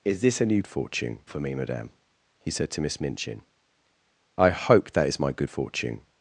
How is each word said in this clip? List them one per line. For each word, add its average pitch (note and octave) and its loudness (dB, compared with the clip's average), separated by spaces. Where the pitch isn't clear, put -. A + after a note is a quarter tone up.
"Is G2 0
this B2 4
a A2+ 4
new G#2 2
fortune A#1 -6
for - -10
me, C#2 -4
madame?" B1 -6
he - -6
said E2 -4
to - -6
Miss D2+ -2
Minchin. A#1 -6
"I F#2 8
hope F#2 4
that D#2 2
is C#2 -2
my C#2 0
good C#2 -4
fortune." A#1 -6